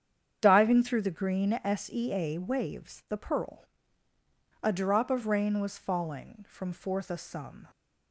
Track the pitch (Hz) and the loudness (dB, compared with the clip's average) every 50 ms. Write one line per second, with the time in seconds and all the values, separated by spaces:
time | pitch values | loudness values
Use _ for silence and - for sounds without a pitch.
0 | _ _ _ _ _ _ _ _ - 202 185 202 220 220 240 240 240 - 247 226 | _ _ _ _ _ _ _ _ 6 8 8 8 8 8 6 4 4 4 0 0
1 | 190 196 165 - 190 190 185 190 196 202 220 - - 202 202 - - - - 240 | 0 -2 -4 -2 -2 -2 0 0 0 0 0 -2 0 -2 -2 -2 -4 -6 -6 -4
2 | 233 247 - 196 170 151 156 170 180 196 254 269 202 147 151 123 - - - - | -4 -2 -2 -2 -2 -2 -4 -4 -4 -4 -2 -2 -2 -4 -6 -10 -12 -16 -20 -20
3 | _ _ 208 208 - - 320 226 - - - - - _ _ _ _ _ _ _ | _ _ -8 -8 -4 -4 -2 -2 -2 -6 -12 -20 -20 _ _ _ _ _ _ _
4 | _ _ _ _ _ _ _ _ _ _ _ _ - 220 185 175 190 190 202 214 | _ _ _ _ _ _ _ _ _ _ _ _ -2 -2 -2 0 0 2 2 2
5 | 247 240 262 254 220 214 208 202 208 208 208 208 202 202 - - - - 180 175 | 2 0 -2 -2 0 0 0 0 0 0 0 -2 -2 -4 -6 -8 -4 -2 -2 -2
6 | 170 160 147 131 123 127 - - 202 - - - 190 180 175 - - 196 190 190 | -2 -4 -6 -10 -12 -16 -18 -20 -20 -20 -12 -8 -8 -8 -8 -6 -6 -4 -4 -4
7 | 185 - 175 175 - - - 156 139 123 - - - - _ _ _ _ _ _ | -4 -6 -8 -8 -8 -12 -12 -10 -10 -12 -14 -18 -20 -20 _ _ _ _ _ _
8 | _ _ | _ _